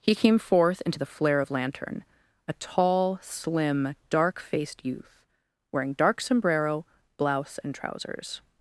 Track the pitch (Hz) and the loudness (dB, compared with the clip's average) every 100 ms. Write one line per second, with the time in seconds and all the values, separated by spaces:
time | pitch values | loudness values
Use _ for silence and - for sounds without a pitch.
0 | - 214 226 220 - 180 170 185 - 156 | 2 4 4 4 4 4 4 2 -4 -4
1 | 135 - 151 143 139 135 127 - - - | -8 0 2 2 0 -2 -4 -6 -10 -10
2 | - _ _ _ - - - - 180 185 | -12 _ _ _ -12 -10 -4 2 2 2
3 | 185 190 - - - 165 151 143 135 147 | 0 -2 -10 -8 -4 0 0 0 -2 -6
4 | _ 160 170 - - 151 147 - 131 127 | _ 2 2 -2 -6 -4 -4 -8 -8 -8
5 | - _ _ _ _ _ _ 143 135 135 | -12 _ _ _ _ _ _ -4 -4 2
6 | 170 226 - 247 190 156 151 151 - _ | 2 2 0 0 2 0 0 -4 -8 _
7 | _ - 143 139 143 - 143 135 - - | _ -2 0 0 -4 -10 -10 -8 -8 -8
8 | - - - - _ _ | -10 -10 -12 -14 _ _